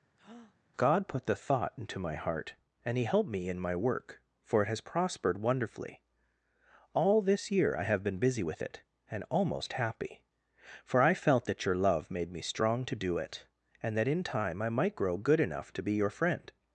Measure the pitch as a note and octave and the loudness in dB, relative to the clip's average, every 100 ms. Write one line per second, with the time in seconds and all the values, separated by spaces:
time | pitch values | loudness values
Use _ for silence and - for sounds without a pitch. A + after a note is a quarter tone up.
0 | _ _ - A#3+ A3+ _ _ - B2+ F3 | _ _ -20 -20 -20 _ _ 0 2 2
1 | G3 C3 - G2+ - B2+ F2 - A2 - | 0 -4 -2 -4 0 0 0 -6 -10 -6
2 | E2+ D2+ - D#2+ - - _ _ A#2+ A#2+ | -6 -4 -4 -4 -8 -18 _ _ -4 -2
3 | A2+ G3+ F#3 G2+ F2+ F2+ F2+ F2+ A#2+ A2+ | 0 0 0 -4 -4 -4 -2 0 0 -2
4 | - - _ _ _ A2+ G#2 A2+ - E3+ | -6 -20 _ _ _ 2 2 -4 -4 -4
5 | F3+ - F#2 F#2+ G#2+ C3 A2+ - - - | -4 0 -2 0 0 0 -2 -6 -12 -12
6 | _ _ _ _ _ _ _ - _ C3+ | _ _ _ _ _ _ _ -20 _ 0
7 | F3 A3 F#3+ G3+ - G3 C#3 C#2+ G2 G2+ | 4 4 4 0 2 2 2 2 0 0
8 | G2 F#2 B2+ A#2+ E2 - - - _ _ | 0 2 2 2 -2 -4 -8 -8 _ _
9 | _ G#2+ - E3+ F3+ C3+ - B2+ A2+ - | _ -8 -2 0 0 -2 -4 -4 -4 -4
10 | - - _ _ _ _ - - - B2+ | -8 -8 _ _ _ _ -20 -20 0 4
11 | C#3+ F#3 - B2+ - G2 G2 F#2 G2 E2 | 4 4 4 4 2 -2 0 4 4 2
12 | - F2+ F2 F2 - - A2 A#2+ B2+ A2+ | -2 -4 -4 -6 -8 0 0 0 -2 -2
13 | F#2 E2+ - - - _ _ _ A2+ A2 | 0 -2 -4 -12 -20 _ _ _ -2 0
14 | A#2 E3 F3+ A#2 G2+ F2 A2+ A#2 F#3 - | 0 0 -2 -2 -2 -2 -2 0 -2 0
15 | F#2+ F2+ A#2 D#3+ A2 C#2+ - - F#2+ G#2 | -2 0 2 2 2 -4 -8 -6 -2 0
16 | G2+ - E3+ D3 - _ _ | 0 0 -2 -2 -8 _ _